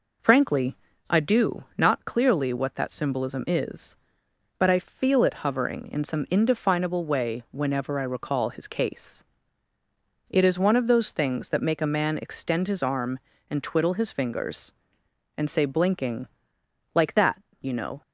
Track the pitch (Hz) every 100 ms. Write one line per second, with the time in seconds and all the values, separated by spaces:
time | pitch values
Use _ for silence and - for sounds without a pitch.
0 | _ _ - 254 277 139 127 - _ _
1 | _ 165 147 226 214 - - - 165 -
2 | - 233 262 170 131 123 135 - 139 -
3 | 147 131 131 135 - 151 - - - -
4 | _ _ _ _ _ _ 185 185 - _
5 | 262 269 180 - 143 131 123 - - -
6 | 147 160 - 190 226 240 - 175 180 180
7 | 160 139 120 117 - 139 143 139 135 143
8 | 131 127 - 135 117 - - - 127 -
9 | - - _ _ _ _ _ _ _ _
10 | _ _ _ 185 185 175 196 233 233 240
11 | 220 - 139 127 - 147 160 160 151 151
12 | 151 156 - - - 165 185 196 131 135
13 | 123 131 _ _ _ 147 - 160 170 185
14 | 226 - 123 113 - - - _ _ _
15 | _ _ _ - 151 - 143 147 185 185
16 | 123 113 127 _ _ _ _ _ _ 170
17 | 160 - 165 - _ _ 135 120 80 143
18 | _